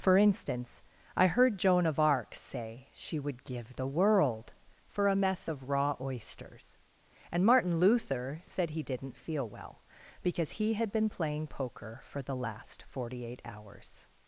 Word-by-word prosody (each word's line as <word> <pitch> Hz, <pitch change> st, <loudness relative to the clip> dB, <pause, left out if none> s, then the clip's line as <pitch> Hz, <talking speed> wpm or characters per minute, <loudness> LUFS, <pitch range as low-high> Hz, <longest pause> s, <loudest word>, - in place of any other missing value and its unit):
For 185 Hz, -1 st, +6 dB
instance, 140 Hz, -12 st, +3 dB, 0.3 s
I 185 Hz, -, +6 dB
heard 235 Hz, +3 st, +4 dB
Joan 180 Hz, -1 st, +5 dB
of 160 Hz, -2 st, 0 dB
Arc 155 Hz, -1 st, +3 dB
say 120 Hz, 0 st, -5 dB
she 155 Hz, -, -4 dB
would 140 Hz, -3 st, -6 dB
give 125 Hz, -1 st, -8 dB
the 130 Hz, -, -3 dB
world 145 Hz, -, +3 dB, 0.3 s
for 200 Hz, 0 st, +1 dB
a 195 Hz, -, +4 dB
mess 190 Hz, -3 st, +2 dB
of 135 Hz, -4 st, -5 dB
raw 140 Hz, +1 st, +1 dB
oysters, 130 Hz, -4 st, -6 dB, 0.6 s
and 175 Hz, +2 st, +2 dB
Martin 180 Hz, -9 st, +5 dB
Luther 155 Hz, -, +2 dB
said 175 Hz, -4 st, -2 dB
he 155 Hz, 0 st, -4 dB
didn't 135 Hz, 0 st, -6 dB
feel 145 Hz, -8 st, -4 dB
well, -, -, -13 dB, 0.4 s
because 175 Hz, -3 st, 0 dB
he 215 Hz, +1 st, 0 dB
had 220 Hz, -1 st, -1 dB
been 220 Hz, -1 st, +2 dB
playing 155 Hz, -5 st, -3 dB
poker 120 Hz, -2 st, -7 dB
for 140 Hz, -, -7 dB
the 135 Hz, 0 st, -4 dB
last 115 Hz, -3 st, -7 dB
forty 125 Hz, -1 st, -6 dB
eight 120 Hz, +1 st, -9 dB
hours. 105 Hz, -3 st, -12 dB
145 Hz, 165 wpm, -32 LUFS, 125-185 Hz, 0.6 s, For